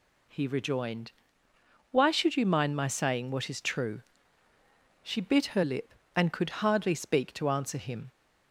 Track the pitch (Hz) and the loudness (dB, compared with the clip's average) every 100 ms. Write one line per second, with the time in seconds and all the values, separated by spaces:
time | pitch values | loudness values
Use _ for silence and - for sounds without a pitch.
0 | _ _ _ - 135 135 147 131 120 113 | _ _ _ -6 -4 -2 -2 -4 -4 -8
1 | 113 _ _ _ _ _ _ _ _ 254 | -12 _ _ _ _ _ _ _ _ 4
2 | 285 311 330 277 208 160 147 147 139 - | 4 4 0 2 2 4 2 0 -2 0
3 | 139 123 127 135 - 131 - - 117 110 | 0 0 -2 -4 -4 -6 -6 -2 -4 -6
4 | - _ _ _ _ _ _ _ _ _ | -14 _ _ _ _ _ _ _ _ _
5 | - 226 180 277 - 208 165 - - - | -8 -6 2 2 4 2 2 0 -6 -20
6 | _ - 175 - 165 - 214 214 202 160 | _ 0 0 0 -4 0 0 2 0 -2
7 | - 147 123 - 147 139 139 131 - 117 | 0 0 0 -4 -2 -2 -4 -8 -8 -8
8 | 123 _ _ _ _ | -10 _ _ _ _